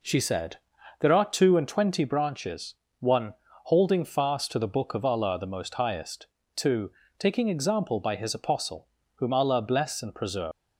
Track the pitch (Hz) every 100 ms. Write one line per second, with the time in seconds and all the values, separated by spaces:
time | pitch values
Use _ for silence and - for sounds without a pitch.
0 | - 143 - 90 82 - _ _ - -
1 | 147 175 208 - 185 175 143 - 208 180
2 | 139 143 147 139 95 80 - - _ _
3 | 123 127 107 - _ - - 165 185 185
4 | 156 - 139 143 - 123 110 135 123 110
5 | 131 117 104 90 95 95 87 - 120 90
6 | 78 - - _ _ - 147 120 98 _
7 | _ _ 196 220 226 160 139 214 190 110
8 | 107 101 110 110 - 147 - 92 _ _
9 | _ _ 127 131 135 123 110 127 151 -
10 | 113 - 104 95 82 - _